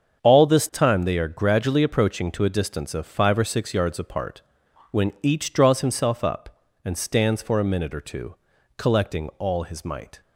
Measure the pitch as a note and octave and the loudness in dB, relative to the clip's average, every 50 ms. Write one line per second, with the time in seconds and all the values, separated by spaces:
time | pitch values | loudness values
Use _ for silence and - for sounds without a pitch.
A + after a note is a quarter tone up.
0 | _ _ _ _ - A#2 B2+ C#3+ D#3 D3 D#3 D3+ - - - - D#3+ C3 G#2+ F#2 | _ _ _ _ 4 6 8 8 8 6 4 2 2 -2 -2 2 2 4 4 2
1 | F2 F#2 F2+ E2+ E2 D#2+ E2 - G#2 G2+ G#2 A2 A2+ C3+ C3+ D3 D3 D3 - - | 2 0 0 0 -2 -2 -4 -2 0 2 2 2 0 0 0 0 0 0 2 0
2 | A2 F#2+ - - F2+ F2 - - G2+ G2 F#2+ G#2 F#2 - - D#2+ D2 - - D#2+ | 0 0 0 -2 -6 -6 -2 -2 -2 0 0 -2 -4 -4 -6 -8 -8 -6 -8 -8
3 | D#2 - - - G#2 G2+ G#2 A2 A2 - - A#2 G#2+ - - G2 F2 E2+ E2 - | -8 -8 -2 0 2 2 2 2 -2 -2 -2 -4 -6 -2 -2 -2 -2 -2 -2 -6
4 | D#2+ _ - D2 A#1+ - - - _ _ _ _ _ _ _ _ - _ - G#2+ | -12 _ -8 -8 -8 -8 -12 -18 _ _ _ _ _ _ _ _ -18 _ 0 0
5 | G2 G2+ - _ - C#3+ D3+ D#3 - - _ - C3+ C3 C3 - - C3 - - | 0 0 -2 _ -2 -2 -2 -2 -4 -6 _ 4 4 4 4 2 -2 -4 -2 -2
6 | C3 A#2 A#2 - - E2+ - - - - _ _ _ _ _ _ _ G2 F2 - | -2 -2 -2 -2 -4 -4 -4 -6 -12 -20 _ _ _ _ _ _ _ -8 -8 -6
7 | - - - A2+ A2 A2 A2 - - - A2+ G#2+ G2+ G2 F#2+ F2+ E2+ - D#2 D2 | -8 -2 0 2 2 2 0 -2 -2 -2 -2 0 0 0 -2 -2 -4 -6 -8 -12
8 | - - - C#2 A#1+ A#1 - _ _ _ _ _ _ _ _ - - B2+ A2+ G#2+ | -12 -10 -12 -10 -10 -12 -14 _ _ _ _ _ _ _ _ -4 0 2 2 2
9 | G2 - - E2 D#2 C#2+ _ _ G2 G2 F2+ F2 E2 - E2+ D#2 - E2+ D2 B1 | 0 -2 -6 -8 -8 -8 _ _ -4 -4 -4 -4 -6 -8 -12 -12 -10 -10 -10 -10
10 | G#1 _ - - _ _ _ | -12 _ -20 -20 _ _ _